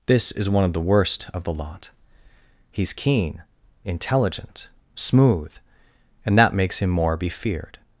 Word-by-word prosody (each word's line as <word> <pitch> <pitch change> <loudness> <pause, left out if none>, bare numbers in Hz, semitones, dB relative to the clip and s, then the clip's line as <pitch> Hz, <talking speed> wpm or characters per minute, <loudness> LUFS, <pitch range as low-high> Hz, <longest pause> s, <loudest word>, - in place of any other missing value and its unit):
This 125 -4 +5
is 100 -1 -4
one 100 0 +2
of 90 -2 -1
the 80 - -4
worst 95 +1 +1
of 90 -1 -8
the 85 - -5
lot. 75 -1 -12 0.8
He's 95 -3 +2
keen, 115 - -2 0.4
intelligent, 125 +9 -3 0.3
smooth, 125 - +4 0.7
and 105 -1 +1
that 115 -3 +6
makes 95 -2 +1
him 95 - -1
more 80 -2 -1
be 90 +2 -5
feared. - - -8
95 Hz, 150 wpm, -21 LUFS, 85-110 Hz, 0.8 s, that